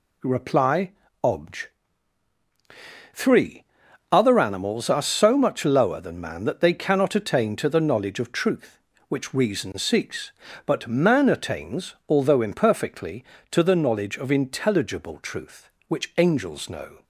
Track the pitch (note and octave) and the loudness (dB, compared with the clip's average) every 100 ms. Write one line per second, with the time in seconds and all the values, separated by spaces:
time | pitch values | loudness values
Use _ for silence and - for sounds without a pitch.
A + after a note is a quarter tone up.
0 | _ _ C3+ B2+ - D3+ C3 D#3 F#3+ _ | _ _ -4 -4 2 2 4 2 -2 _
1 | _ _ C3 E2+ D#2 - - _ _ _ | _ _ -2 -2 -8 -14 -14 _ _ _
2 | _ _ _ _ _ _ _ - - - | _ _ _ _ _ _ _ -20 -20 -20
3 | - - - A#3+ A2+ - _ _ _ _ | -20 -2 4 4 4 -8 _ _ _ _
4 | _ E3+ A3+ A#3+ A#2 G2 G2 A2+ - C#3+ | _ 4 6 4 2 -2 -4 -4 -2 0
5 | C#3+ - G#3+ C#4 A#3 - D#3 C#3 G#2 D#2 | 0 4 4 6 2 0 2 4 2 -2
6 | F2 E2+ E2+ E2 A#2 - E3+ F3 - F#3+ | -10 -10 -10 -6 -6 0 0 0 0 0
7 | F#3+ G#3+ - C#3 A2 G#2 D3 D#3+ D#3 A2+ | 2 -2 0 0 0 -2 0 0 2 0
8 | G2+ G2+ A#2+ - A3 D3 - _ _ _ | -2 -6 -8 -2 -2 -4 -10 _ _ _
9 | _ C#3 - C3+ A#2+ F#2+ F#2+ F#2+ - A3+ | _ -8 -4 0 0 -2 -8 -8 0 0
10 | - - - _ - - - C#3+ - A#2+ | -2 -12 -14 _ -20 -12 -4 -4 -2 2
11 | F3+ C4 C4 D3+ - F2 D#2 D#3 F3+ - | 4 4 4 2 -4 -8 -6 -10 -10 -18
12 | - D3+ C3+ C#3 A2 - A3 - - - | 0 0 4 2 2 0 0 0 -4 -8
13 | E2 G#2 - - _ - E3 F3+ C#3+ G#2+ | -12 -12 -18 -20 _ 0 2 2 2 0
14 | G#2 - C3+ C#3 C3 - G#3+ F#3+ G#2+ E2+ | -4 -6 -2 0 0 -2 0 0 -2 -8
15 | E2 C#2+ - F2 - - _ _ _ D#3+ | -10 -14 -10 -12 -12 -20 _ _ _ -8
16 | - - F3 D3 F#2 C#2+ - E2 - - | -4 0 2 2 -4 -10 -12 -12 -14 -18